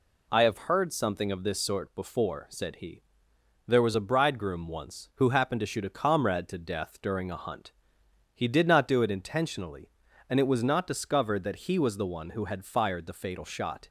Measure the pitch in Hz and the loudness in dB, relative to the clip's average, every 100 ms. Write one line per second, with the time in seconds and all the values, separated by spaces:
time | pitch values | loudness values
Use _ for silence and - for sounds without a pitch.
0 | _ _ _ 113 117 101 - 180 180 - | _ _ _ 4 4 2 0 0 0 -2
1 | 113 98 101 95 98 98 - 98 78 - | -4 -2 -2 0 -2 -2 -2 -2 -4 -10
2 | 92 - 104 71 - - 85 - 85 - | -4 0 0 -2 -12 -8 -8 -8 -14 -14
3 | _ _ _ _ _ _ - 120 117 110 | _ _ _ _ _ _ 2 4 4 0
4 | 98 131 147 127 101 87 82 82 71 - | 2 2 2 2 -4 -4 -6 -8 -10 -16
5 | - _ 131 135 131 120 104 120 95 - | -20 _ 4 4 0 -2 -2 -4 -6 -2
6 | 139 160 117 87 85 92 85 82 78 - | 2 4 2 0 -4 -10 -6 -6 -6 -6
7 | 104 95 92 85 - 76 - _ _ _ | -4 -4 -4 -8 -10 -12 -16 _ _ _
8 | _ _ _ _ 123 139 170 160 131 131 | _ _ _ _ 0 2 6 6 6 2
9 | 110 98 - 160 165 - 87 69 - _ | 4 0 -4 -4 -2 -4 -10 -12 -18 _
10 | _ - _ 131 135 127 123 160 - 139 | _ -20 _ 2 4 2 2 0 0 -6
11 | - 143 110 101 95 90 - 180 131 98 | 0 0 2 -2 -2 -6 -2 2 2 0
12 | 98 85 82 - 98 95 - 120 107 90 | -4 -4 -8 -6 -4 -6 -2 0 0 -2
13 | 85 - 98 92 - - 92 - - | -8 -8 -8 -8 -10 -6 -6 -6 -12